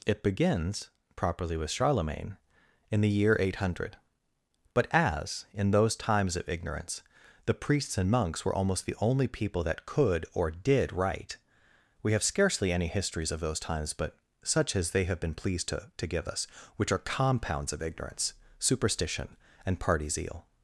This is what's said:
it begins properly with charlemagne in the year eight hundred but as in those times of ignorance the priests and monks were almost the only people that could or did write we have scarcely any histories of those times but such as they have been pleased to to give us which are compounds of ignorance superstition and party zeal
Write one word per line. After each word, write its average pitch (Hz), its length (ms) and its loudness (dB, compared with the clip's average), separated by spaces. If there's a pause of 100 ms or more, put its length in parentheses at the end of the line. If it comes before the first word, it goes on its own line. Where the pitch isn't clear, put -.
it - 180 0
begins 101 640 2 (260)
properly 85 420 -2
with 78 120 -2
charlemagne 101 680 0 (520)
in 107 120 2
the 104 80 4
year 104 300 6
eight 92 180 2
hundred - 400 -4 (760)
but 120 180 2
as 120 640 0
in 101 180 2
those 107 240 4
times 98 400 0
of 87 140 -4
ignorance 78 540 -6 (420)
the 113 80 2
priests - 440 -2
and 92 120 2
monks 104 340 0
were - 120 0
almost 95 300 0
the - 140 -2
only 127 280 2
people 98 360 -2
that 80 220 -2
could 95 480 2
or 85 160 2
did 95 440 0
write 92 440 -2 (640)
we 107 100 2
have 107 120 2
scarcely 180 480 2
any 87 140 2
histories 87 460 -4
of 80 80 -6
those 78 200 -4
times 78 320 -4
but - 240 -4 (260)
such - 320 0
as 90 180 0
they 95 120 2
have 87 160 -2
been 82 140 -4
pleased 92 340 -4
to - 300 -6
to - 80 -4
give 82 220 -4
us - 180 -8 (300)
which 101 160 0
are 95 60 2
compounds 117 720 0
of 73 100 -8
ignorance - 520 -6 (240)
superstition - 760 -2 (300)
and 92 140 0
party 76 280 0
zeal 80 380 -6 (180)